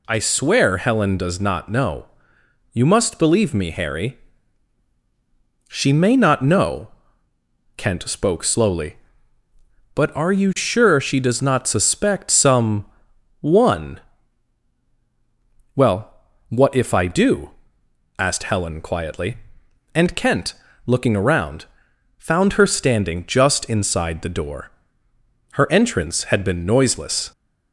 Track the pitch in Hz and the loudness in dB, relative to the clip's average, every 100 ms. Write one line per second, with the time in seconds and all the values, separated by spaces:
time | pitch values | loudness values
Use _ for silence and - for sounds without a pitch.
0 | - 113 - - 139 240 139 92 123 110 | -4 -4 -2 -2 0 2 2 0 0 0
1 | 98 95 90 90 101 87 - 117 120 67 | 0 0 -4 -2 -2 -2 -4 -4 -2 -6
2 | - _ _ _ _ _ _ 117 135 220 | -14 _ _ _ _ _ _ 0 4 4
3 | 233 - 160 180 196 104 85 - 80 69 | 2 0 2 4 2 -2 -4 -4 -6 -4
4 | 113 - - _ _ _ _ _ _ _ | -6 -8 -20 _ _ _ _ _ _ _
5 | _ _ _ _ _ _ _ - 135 147 | _ _ _ _ _ _ _ -2 0 4
6 | 190 262 190 147 131 147 87 65 - - | 4 4 4 2 2 2 2 -4 -14 -20
7 | _ _ _ _ _ _ _ - 107 87 | _ _ _ _ _ _ _ -6 -4 -4
8 | - - 104 82 - - 107 87 78 - | -6 -4 -2 -2 -4 0 0 0 -8 -14
9 | _ _ _ _ _ _ _ _ _ - | _ _ _ _ _ _ _ _ _ -2
10 | 151 - 170 196 196 - - 233 226 143 | -2 0 -2 2 0 -2 -2 2 4 4
11 | - 135 127 120 135 131 - 110 - - | 0 -2 0 0 0 0 -2 -2 -2 0
12 | 208 190 - - 139 127 113 104 - _ | -2 -2 0 2 4 4 2 -2 -6 _
13 | _ _ _ _ 143 190 247 87 73 67 | _ _ _ _ 2 4 4 0 -6 -14
14 | _ _ _ _ _ _ _ _ _ _ | _ _ _ _ _ _ _ _ _ _
15 | _ _ _ _ _ _ _ - 127 92 | _ _ _ _ _ _ _ 2 2 2
16 | - _ _ _ _ 113 135 131 113 101 | -6 _ _ _ _ 2 4 2 0 0
17 | 90 156 254 - 71 - _ _ _ _ | 0 2 2 0 -6 -20 _ _ _ _
18 | _ - 92 - - 98 85 80 - 87 | _ -4 -4 -4 -4 -4 -4 -10 -8 -6
19 | 80 - 90 113 - - _ _ _ 156 | -6 -6 -8 -8 -18 -20 _ _ _ -2
20 | 175 - 254 135 - - _ _ - 123 | 0 0 -2 -2 -6 -14 _ _ -2 0
21 | 127 104 110 156 76 76 - _ _ _ | 0 0 0 0 -2 -10 -18 _ _ _
22 | _ _ - 165 196 202 202 - 135 113 | _ _ -4 0 2 2 2 2 0 0
23 | 92 85 87 127 139 - - 110 98 92 | -2 -6 -2 2 2 2 -2 -2 -2 -2
24 | 85 82 92 85 73 71 - _ _ _ | -4 -6 -6 -6 -8 -10 -16 _ _ _
25 | _ _ _ _ _ - 147 180 240 - | _ _ _ _ _ -2 2 4 2 0
26 | 80 - - 107 95 87 87 123 131 - | -4 -6 -2 -2 0 -2 0 2 2 -2
27 | 76 - - _ _ _ _ | -6 -8 -8 _ _ _ _